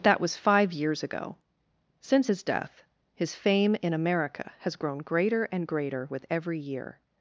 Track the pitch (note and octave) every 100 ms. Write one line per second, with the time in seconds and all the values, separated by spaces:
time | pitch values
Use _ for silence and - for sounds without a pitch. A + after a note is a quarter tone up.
0 | G#3 F#3+ E3+ - G#3+ G3+ G3+ D#3+ D3+ D3+
1 | C#3 - - - _ _ _ _ _ _
2 | - C#4 B3 F#3+ - - - - _ _
3 | _ _ E3 - G#3 G3 G#3 G#3+ F3 D#3+
4 | E3+ F3 C#3+ - - - F3+ - D3+ C#3
5 | D#3 E3 G3+ A3+ A3+ F#3 E3 D#3 C#3+ C3+
6 | C3+ C3+ - E3+ E3+ E3 C#3+ C3+ - -
7 | _ _